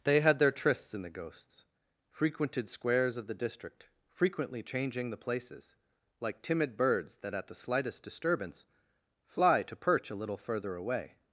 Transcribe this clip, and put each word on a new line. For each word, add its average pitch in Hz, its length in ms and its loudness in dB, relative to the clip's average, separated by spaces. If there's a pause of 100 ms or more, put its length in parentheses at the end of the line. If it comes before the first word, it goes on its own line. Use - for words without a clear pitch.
They 147 180 6
had 151 180 6
their 143 120 8
trysts - 420 0
in 104 100 -6
the 87 60 -8
ghosts - 560 -14 (440)
frequented 147 600 -2
squares 123 500 0
of 107 120 -8
the 110 60 -4
district, - 540 -8 (200)
frequently 156 520 0
changing 123 480 -4
the 107 80 -6
places, 120 600 -6 (420)
like 110 240 -6
timid 151 340 0
birds 110 420 0
that 101 160 -8
at 95 120 -6
the 92 80 -12
slightest 123 480 -4
disturbance 135 640 -4 (580)
fly 160 380 4
to - 140 -8
perch - 340 2
a 107 40 -6
little 101 240 -4
further 101 360 -4
away. 95 440 -6 (140)